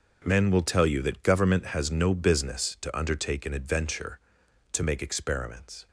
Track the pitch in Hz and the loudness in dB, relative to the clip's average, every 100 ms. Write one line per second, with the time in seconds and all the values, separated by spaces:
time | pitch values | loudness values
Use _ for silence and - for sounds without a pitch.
0 | _ _ 92 98 101 92 85 95 82 69 | _ _ 2 4 4 4 4 2 4 2
1 | 69 - - 95 95 92 - 82 73 80 | -2 0 2 4 4 2 0 -4 -2 0
2 | 90 92 87 76 67 - - - - - | 2 2 4 2 0 -6 -8 -6 -8 -4
3 | 78 76 - 71 69 71 67 80 80 - | -4 -4 -4 -4 -4 -6 -2 -2 -2 -6
4 | - - _ _ _ _ _ - 80 69 | -10 -14 _ _ _ _ _ -2 -2 -2
5 | 69 - - 69 60 57 - - - | -4 -6 -4 -4 -6 -12 -18 -20 -18